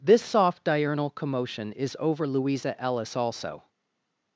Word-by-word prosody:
This 230 Hz, +10 st, +8 dB
soft 190 Hz, -6 st, +3 dB
diurnal 150 Hz, -2 st, +1 dB
commotion 125 Hz, -7 st, -5 dB
is 135 Hz, +1 st, -5 dB
over 155 Hz, 0 st, 0 dB
Louisa 135 Hz, -2 st, -1 dB
Ellis 125 Hz, -1 st, -3 dB
also. 120 Hz, -1 st, -4 dB
140 Hz, 125 wpm, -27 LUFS, 125-155 Hz, -, This